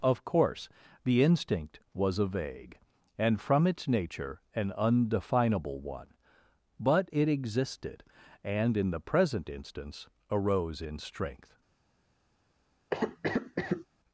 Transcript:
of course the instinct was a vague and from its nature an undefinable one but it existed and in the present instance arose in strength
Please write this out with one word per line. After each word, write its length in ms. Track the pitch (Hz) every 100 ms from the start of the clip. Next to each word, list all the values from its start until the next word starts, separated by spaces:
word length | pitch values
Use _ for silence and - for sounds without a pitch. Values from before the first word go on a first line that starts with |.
of 240 | 131 123
course 420 | - 170 113 - - - - -
the 200 | 127 120
instinct 560 | 151 170 - 92 76 - _
was 240 | 90 98 92
a 80 |
vague 540 | 98 95 73 64 62 - _ _ _ -
and 200 | 110 107
from 280 | - 139 175
its 200 | 175 -
nature 540 | 113 85 - 69 - _
an 160 | 113 98
undefinable 1080 | 98 113 120 113 107 - 123 117 101 73 69
one 280 | 69 67 71 _ _ _ _ _ _ -
but 280 | 120 165 185
it 180 | 151 151
existed 720 | 143 123 110 135 - - - - - - -
and 320 | 101 101 117
in 140 | 107 95
the 100 | 82
present 480 | - 160 180 110 73
instance 600 | 71 - - 71 - - _ _
arose 500 | 104 98 98 82 80
in 160 | 78 76
strength 580 | - - 73 65 - _ _ _ _ _ _ _ _ _ _ _ _ _ _ - - - - - - - - 247 - _ _